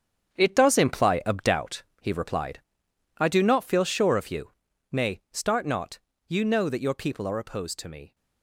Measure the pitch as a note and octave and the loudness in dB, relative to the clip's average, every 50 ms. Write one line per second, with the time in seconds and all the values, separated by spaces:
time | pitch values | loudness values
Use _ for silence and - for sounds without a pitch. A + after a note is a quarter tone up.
0 | _ _ _ _ _ _ _ - F#3 G3 - C4+ B3+ C#4 - - E3 A#2+ - - | _ _ _ _ _ _ _ 2 2 4 6 6 6 6 6 4 2 2 2 2
1 | A#2+ G#2 F2+ E2+ - A2 G#2+ F#2+ _ - F#2 D#2 A#1 - - - _ _ _ _ | 2 2 2 2 0 -2 -4 0 _ 2 2 2 -2 -8 -12 -16 _ _ _ _
2 | _ G#2 F2+ E2+ E2 - - E2 D2 C2 - - _ _ _ _ _ _ _ _ | _ -4 -4 -4 -4 -4 -4 -4 -4 -6 -10 -14 _ _ _ _ _ _ _ _
3 | _ _ _ _ D#3 E3 - F#3+ F#3+ G#3+ C4 B3+ - - - F3+ F#3 - - - | _ _ _ _ -2 2 2 4 4 4 2 0 0 0 0 0 0 0 0 0
4 | A3 F#3 B2+ G2+ - - F2+ D#2 C#2 - _ _ _ _ _ _ _ _ - C3 | 2 2 2 2 -2 -4 -8 -8 -8 -10 _ _ _ _ _ _ _ _ -4 -2
5 | B2 G#2+ F#2 - _ _ - - - G#3 G#3+ A#3+ G3 D3+ B2+ F#2+ E2+ _ - _ | -2 -2 -4 -8 _ _ -12 -6 -2 -2 -2 -2 -2 -4 -4 -4 -6 _ -16 _
6 | _ _ _ _ _ _ E3 G3 A3 G#3+ A3+ A3 G3 D#3 B2 B2 A#2+ C3+ C3+ - | _ _ _ _ _ _ -4 -2 0 0 0 0 0 -2 -4 -2 -4 -4 -4 -4
7 | - D3+ - - G2+ F#2+ G2+ A2 G#2+ - - G#2+ F2+ E2 - - - F2 D#2 D2 | -4 -6 -6 -4 -4 -4 -4 -6 -8 -8 -8 -8 -8 -8 -10 -12 -12 -14 -14 -14
8 | D2 - _ _ _ _ _ _ | -18 -20 _ _ _ _ _ _